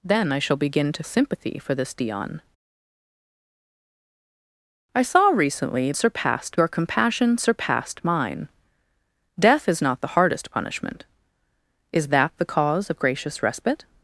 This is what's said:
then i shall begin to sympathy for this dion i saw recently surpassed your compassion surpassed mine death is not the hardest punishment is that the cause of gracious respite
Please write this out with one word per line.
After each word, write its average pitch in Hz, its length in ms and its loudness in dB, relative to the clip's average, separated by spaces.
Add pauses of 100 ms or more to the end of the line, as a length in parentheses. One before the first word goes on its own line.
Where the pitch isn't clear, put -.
then 196 280 2
i 139 80 0
shall 143 180 0
begin 147 360 0
to - 100 -10
sympathy - 560 -2
for 143 160 -4
this 131 180 -4
dion 104 480 -6 (2500)
i 254 80 2
saw 381 260 4
recently 139 640 0
surpassed - 680 -2
your 170 120 2
compassion 233 720 0
surpassed - 680 -2
mine 135 440 -2 (920)
death 233 300 4
is 165 120 0
not 131 200 0
the - 140 -6
hardest - 360 2
punishment - 540 -8 (880)
is 151 160 0
that 143 280 4
the 170 80 -2
cause 156 460 0
of - 80 -4
gracious 139 500 -4
respite - 420 -2 (200)